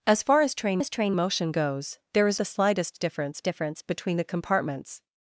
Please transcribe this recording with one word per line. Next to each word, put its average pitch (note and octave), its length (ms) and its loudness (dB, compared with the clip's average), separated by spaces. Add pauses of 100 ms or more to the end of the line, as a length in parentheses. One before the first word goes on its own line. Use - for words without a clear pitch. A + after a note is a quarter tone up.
As G#3+ 160 4
far C#4+ 180 6
as C#4+ 140 2
train F#3+ 260 0
as - 140 0
train G3+ 240 0
motion F3 380 0
goes, C#3+ 480 -2 (120)
there G#3 140 4
is G3+ 140 0
the G#3 80 -2
slightest G3 560 0
difference D3+ 440 -4
difference D#3 380 -4
between F3 380 -4
the E3+ 60 -2
compartments. - 800 -4 (180)